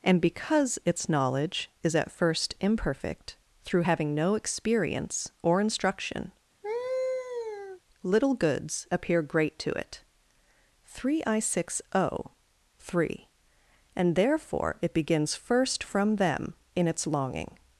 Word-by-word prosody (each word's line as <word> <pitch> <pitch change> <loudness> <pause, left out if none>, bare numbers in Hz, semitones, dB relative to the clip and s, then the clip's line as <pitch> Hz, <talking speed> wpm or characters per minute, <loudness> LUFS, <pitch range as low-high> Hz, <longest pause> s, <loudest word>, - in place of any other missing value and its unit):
And 180 -1 +6
because 260 - +2
its 175 0 +1
knowledge 140 -1 +1
is 165 -1 +1
at 160 - +2
first 165 -2 +1
imperfect, 195 -9 -2 0.3
through 180 -2 +2
having 160 -4 +1
no 170 +7 +2
experience 225 +1 -1
or 170 +2 +5
instruction, 205 -2 -1 1.7
little 220 +8 +4
goods 165 - -1
appear 175 -1 +2
great 155 0 0
to - - -2
it; - - -7 0.8
three 295 +5 -2
i 220 -1 +2
six 180 -5 0
o - - 0 0.5
three - - -2 0.7
and 175 -3 +2
therefore 295 +12 +1
it 170 - -1
begins 160 -1 +2
first 255 +2 +2
from 205 +2 +2
them 185 -3 0 0.2
in 175 -1 +3
its 165 0 -1
longing. 140 -5 -3
175 Hz, 120 wpm, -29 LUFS, 160-215 Hz, 1.7 s, And